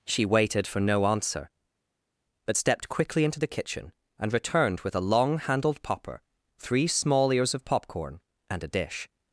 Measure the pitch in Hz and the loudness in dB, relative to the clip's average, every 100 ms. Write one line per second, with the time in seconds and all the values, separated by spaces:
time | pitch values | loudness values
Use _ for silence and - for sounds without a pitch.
0 | - - 104 110 107 107 95 98 101 104 | -4 0 4 4 4 0 -2 0 2 4
1 | 98 107 - 76 - _ _ _ _ _ | 4 2 -2 -6 -10 _ _ _ _ _
2 | _ _ _ _ - 110 - 120 - - | _ _ _ _ -4 0 0 0 -2 -4
3 | 160 165 151 151 151 - - - - _ | 0 2 0 0 -4 -4 -6 -8 -12 _
4 | _ _ 107 117 - 165 123 90 98 92 | _ _ -2 -2 0 2 2 0 -2 -2
5 | 92 110 135 156 - 135 151 147 - 98 | 2 2 2 0 -2 0 -2 -4 -6 -6
6 | - 62 _ _ _ _ - 123 165 - | -6 -14 _ _ _ _ -2 0 2 0
7 | 147 135 135 127 127 135 - 135 - 85 | 2 4 4 2 0 -2 -2 -2 -2 -8
8 | 73 78 _ _ _ 92 78 95 80 - | -8 -12 _ _ _ -8 -2 -4 -4 -8
9 | - _ _ | -14 _ _